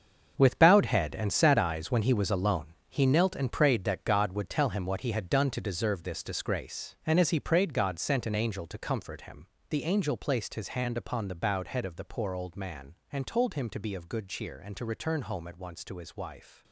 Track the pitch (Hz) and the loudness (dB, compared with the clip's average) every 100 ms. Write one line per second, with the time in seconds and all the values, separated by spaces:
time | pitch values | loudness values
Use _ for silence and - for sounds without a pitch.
0 | _ _ _ - 135 - 165 202 151 107 | _ _ _ 4 4 8 8 8 6 2
1 | 78 - 104 - 156 127 87 82 - 120 | 0 -2 -2 4 4 6 2 -2 0 0
2 | 107 110 95 95 101 87 76 - _ - | 2 2 2 2 2 2 -2 -18 _ 2
3 | 135 147 185 147 131 - 147 117 98 95 | 4 4 2 0 -4 2 4 4 0 -2
4 | - 101 104 95 98 - 135 92 92 95 | 2 2 2 -2 -2 0 0 0 -2 -2
5 | 123 104 90 139 143 - 98 90 110 95 | -2 -2 0 2 2 0 -4 0 0 0
6 | 87 82 - 90 - 92 65 - - _ | -4 -8 -6 -6 -2 -2 -4 -12 -14 _
7 | - 160 175 156 - 170 196 123 98 87 | 0 2 2 0 2 2 2 0 0 -2
8 | - 135 113 104 117 95 85 104 - 127 | -2 -2 0 -2 -2 -4 -8 -8 -4 -4
9 | - 76 - - - _ _ 151 160 202 | -4 -12 -12 -16 -18 _ _ -4 0 0
10 | 147 120 - 127 - - 101 127 120 117 | 0 -2 0 -2 -2 -8 -6 -4 -2 -4
11 | - 120 101 87 107 95 92 131 104 85 | -4 -4 -4 -2 0 0 -2 -4 -4 -8
12 | 98 - 101 92 92 98 95 73 69 - | -8 -4 -2 -2 -6 -6 -8 -8 -14 -20
13 | _ 139 131 233 247 151 120 - 104 95 | _ -8 -4 -2 -2 -2 -6 -6 -6 -6
14 | 85 113 98 - 92 69 98 101 113 113 | -6 -6 -6 -8 -8 -8 -10 -8 -6 -4
15 | 160 160 101 95 85 87 90 85 - 90 | -2 -4 -4 -6 -6 -10 -10 -10 -10 -10
16 | 85 - 85 69 - - _ | -10 -8 -8 -10 -20 -20 _